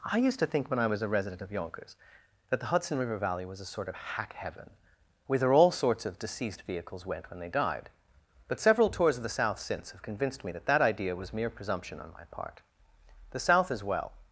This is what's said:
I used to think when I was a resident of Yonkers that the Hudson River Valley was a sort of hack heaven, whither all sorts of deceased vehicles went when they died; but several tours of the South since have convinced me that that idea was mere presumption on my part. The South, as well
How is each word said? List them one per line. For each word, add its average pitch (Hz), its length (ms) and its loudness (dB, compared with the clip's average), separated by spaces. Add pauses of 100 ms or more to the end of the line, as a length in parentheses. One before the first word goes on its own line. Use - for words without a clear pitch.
I - 140 0
used 254 220 4
to 160 80 4
think 139 220 0
when 127 100 2
I 117 80 4
was 104 140 2
a 110 60 0
resident 98 340 0
of 95 100 -10
Yonkers 90 440 -8 (540)
that 123 100 0
the 123 80 -8
Hudson 165 300 0
River 120 200 -2
Valley 92 280 -2
was 95 140 -12
a 98 60 -12
sort - 220 -6
of 92 80 -8
hack - 380 -8
heaven, - 360 -12 (580)
whither 131 260 4
all 170 180 10
sorts 123 340 0
of 92 120 -4
deceased - 460 -8
vehicles 90 420 -8
went 82 240 -6
when 90 100 -12
they 87 100 -8
died; 87 420 -2 (560)
but - 120 -4
several 220 300 6
tours 160 280 2
of 120 60 -8
the 113 60 -4
South 107 320 0
since - 320 -6
have - 100 -18
convinced 127 400 -4
me 87 120 -6
that 87 140 -8
that 147 160 4
idea 98 340 2
was 95 180 -8
mere 113 160 -2
presumption 95 480 -6
on 82 160 -14
my - 160 -18
part. - 320 -12 (680)
The 123 80 -6
South, 180 320 4
as 107 100 -4
well 98 320 -2 (180)